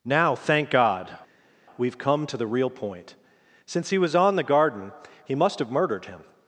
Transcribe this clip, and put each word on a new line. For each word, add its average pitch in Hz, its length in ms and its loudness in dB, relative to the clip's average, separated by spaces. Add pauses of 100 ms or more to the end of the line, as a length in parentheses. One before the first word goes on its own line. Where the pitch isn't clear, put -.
"Now, 147 300 2
thank 151 360 0
God! 101 440 2 (640)
we've 123 200 -2
come 147 280 0
to 139 100 -10
the 113 100 -4
real 123 240 -2
point: 98 460 -12 (500)
'since - 260 -6
he 196 60 0
was 170 160 2
on 190 220 4
the 156 80 0
garden, 131 480 2 (320)
he 135 120 -4
must 175 240 0
have 120 120 -4
murdered 135 320 -2
him. 92 220 -18 (220)